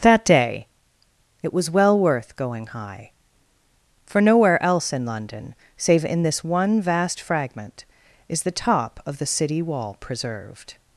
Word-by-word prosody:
That 225 -1 +7
day 135 -11 +4 0.8
it - - -5
was 180 -1 -1
well 200 +3 +5
worth 145 - 0
going 120 -4 -7
high, 105 -4 -14 0.9
for 205 - -1
nowhere 210 -4 +6
else 175 -2 +1
in 130 -4 -4
London 110 -2 -10 0.2
save 165 -2 +3
in 170 +1 -2
this 160 -2 0
one 185 +6 +1
vast 175 -2 -1
fragment 130 -10 -6 0.5
is 165 -1 -2
the 180 - -2
top 230 +4 -2
of 140 - -8
the 150 - -5
City 155 +2 -1
wall 130 -12 -6
preserved. 115 -5 -10
165 Hz, 150 wpm, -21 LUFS, 120-180 Hz, 0.9 s, That